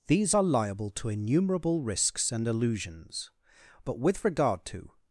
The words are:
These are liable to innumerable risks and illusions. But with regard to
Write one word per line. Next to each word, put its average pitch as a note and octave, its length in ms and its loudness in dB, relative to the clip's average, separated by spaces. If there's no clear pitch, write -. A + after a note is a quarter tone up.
These F#3+ 280 4
are G#3 100 6
liable G#2+ 480 0
to - 180 -6
innumerable E3 720 0
risks - 500 -2
and A#2 160 -2
illusions. G#2+ 800 -4
But C3 160 -6
with E3 240 0
regard C#3 420 2
to - 320 -12